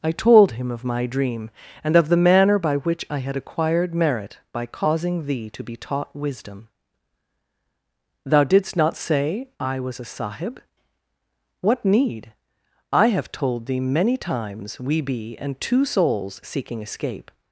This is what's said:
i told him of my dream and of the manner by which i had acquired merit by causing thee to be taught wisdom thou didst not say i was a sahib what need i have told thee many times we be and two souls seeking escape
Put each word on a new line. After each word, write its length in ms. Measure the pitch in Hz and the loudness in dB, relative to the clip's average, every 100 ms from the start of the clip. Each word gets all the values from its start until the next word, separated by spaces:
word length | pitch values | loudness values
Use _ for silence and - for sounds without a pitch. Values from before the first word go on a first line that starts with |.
i 80 | 160 | -2
told 420 | 165 226 226 202 | 0 8 8 8
him 180 | 113 123 | 2 -6
of 120 | 120 | -4
my 220 | 123 120 | -4 -2
dream 460 | 123 131 131 117 110 _ - - | -2 -2 -2 -4 -10 _ -20 -8
and 120 | 156 | 4
of 140 | 165 151 | 4 4
the 80 | 170 | 4
manner 400 | 175 190 190 208 | 6 6 6 2
by 200 | 165 143 | 0 0
which 280 | 170 165 - | -2 -4 -4
i 100 | 143 | -4
had 180 | 131 139 | -4 -6
acquired 560 | - - 160 165 175 | -6 -4 0 0 0
merit 460 | 165 165 120 101 - _ | 0 0 0 -6 -16 _
by 140 | 120 | -8
causing 600 | 120 - 156 160 175 175 | -8 -2 0 0 -2 -4
thee 240 | 143 131 110 | -4 -4 -6
to 120 | - | -10
be 120 | 110 | -10
taught 400 | 117 - 143 143 | -10 -6 -6 -6
wisdom 540 | 147 143 127 - 98 110 _ _ _ _ _ _ _ _ _ _ _ _ _ _ _ | -6 -6 -6 -12 -14 -18 _ _ _ _ _ _ _ _ _ _ _ _ _ _ _
thou 200 | 135 147 | 2 4
didst 320 | 139 196 - | 6 4 4
not 220 | 175 156 - | 0 0 0
say 520 | - 147 143 208 269 _ | -2 0 0 -4 -10 _
i 200 | 131 131 | -4 -4
was 200 | 127 123 | -6 -8
a 60 | |
sahib 560 | 120 - 107 104 185 262 _ _ _ _ _ _ _ _ _ _ | -12 -8 -8 -6 -8 -8 _ _ _ _ _ _ _ _ _ _
what 240 | 185 254 | 0 2
need 480 | 196 208 269 113 110 _ _ _ _ _ _ | 4 4 2 -4 -12 _ _ _ _ _ _
i 160 | 143 226 | 2 4
have 240 | 196 - | 2 -4
told 360 | - 135 120 117 | -2 -2 -2 -4
thee 120 | 131 | -2
many 380 | 131 143 214 262 | 0 2 2 0
times 600 | 175 127 104 101 104 - | -2 -4 -4 -8 -12 -8
we 220 | 127 156 | -2 -2
be 360 | 139 123 110 - | -2 -6 -6 -8
and 220 | 143 135 | -8 -6
two 240 | - 254 | 0 0
souls 580 | 277 - 160 107 98 - | 2 2 2 0 -4 -10
seeking 400 | - 143 - 117 | -6 -6 -6 -10
escape 500 | 107 - 135 98 - _ _ | -10 -6 -6 -8 -14 _ _